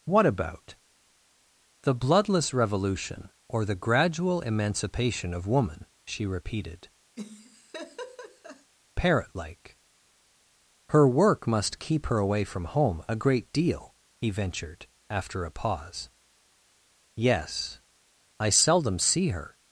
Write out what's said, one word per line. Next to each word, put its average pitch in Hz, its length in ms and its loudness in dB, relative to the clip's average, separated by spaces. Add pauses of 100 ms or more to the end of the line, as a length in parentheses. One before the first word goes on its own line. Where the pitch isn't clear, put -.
"What 202 200 4
about?" 87 520 -2 (1040)
"The 139 100 4
Bloodless 165 600 2
Revolution, 98 760 0 (180)
or 113 180 -2
the 101 100 -2
Gradual 165 680 0
Emancipation 107 880 -2
of 87 140 -6
Woman," 104 400 0 (200)
she - 200 -6
repeated, 92 640 -6 (2000)
parrot 160 400 0
like. 85 420 -14 (1160)
"Her 151 180 8
work 160 380 4
must 110 320 0
keep - 280 -2
her 117 120 0
away 101 260 2
from 90 200 -6
home 98 440 0
a 113 80 -4
great 131 360 0
deal," 143 420 -2 (220)
he 117 120 -2
ventured, 92 560 -6 (240)
after 95 360 -4
a 80 60 -8
pause. - 600 -6 (1040)
"Yes. 110 680 -2 (580)
I 107 120 2
seldom 143 480 2
see 170 300 0
her." 85 280 -8 (140)